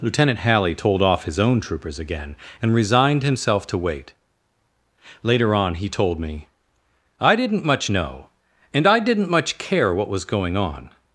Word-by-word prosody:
Lieutenant 130 0 +2
Halley 105 -7 +2
told 100 +2 0
off 95 -2 +2
his 90 +1 -7
own 115 +3 +3
troopers 80 -5 -9
again 75 -2 -9 0.2
and 115 0 +1
resigned 125 +6 +3
himself 110 -7 0
to 95 - -3
wait. 75 -6 -6 1.1
Later 120 -2 +2
on 95 -4 0
he 100 +4 -6
told 85 -3 -2
me: 75 -1 -10 0.7
'I 205 - +6
didn't 215 -8 -2
much 135 -6 +1
know, 80 -10 -4 0.4
and 145 +5 +2
I 215 +4 +7
didn't 215 -5 0
much 165 -2 +1
care 190 -3 0
what 105 - -3
was 95 -2 -5
going 95 -4 -3
on. 95 -6 -5
105 Hz, 165 wpm, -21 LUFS, 85-135 Hz, 1.1 s, I